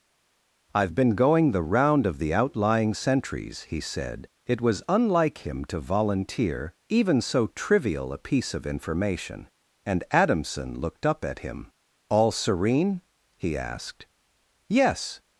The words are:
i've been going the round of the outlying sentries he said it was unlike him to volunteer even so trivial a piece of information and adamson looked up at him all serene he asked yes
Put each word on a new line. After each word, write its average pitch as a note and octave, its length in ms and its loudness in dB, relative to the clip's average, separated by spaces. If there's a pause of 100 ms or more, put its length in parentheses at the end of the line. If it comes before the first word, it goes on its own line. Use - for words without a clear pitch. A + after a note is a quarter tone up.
(720)
i've G2 220 0
been B2 180 4
going C#3+ 400 4
the F2+ 120 2
round B2+ 420 2
of D2 140 -2
the D#2 140 0
outlying A2 600 2
sentries E2+ 720 -4
he D#2+ 160 -6
said B1+ 480 -8 (180)
it B2 140 -2
was A#2 300 0
unlike F3+ 560 2
him C#2 200 -4
to F2 140 -4
volunteer F#2 960 -2 (160)
even F#3 320 4
so A#2 260 0
trivial D#2+ 640 0
a C#2+ 60 -6
piece - 380 -2
of C#2+ 100 -6
information D#2+ 840 -4 (380)
and F#2 240 0
adamson D2+ 720 0
looked D#2 260 -6
up - 180 -2
at C#2+ 160 -6
him A#1+ 300 -10 (400)
all G#2+ 220 4
serene B2+ 680 0 (360)
he D#2+ 180 -2
asked A#1+ 520 -10 (600)
yes A#3 540 0 (180)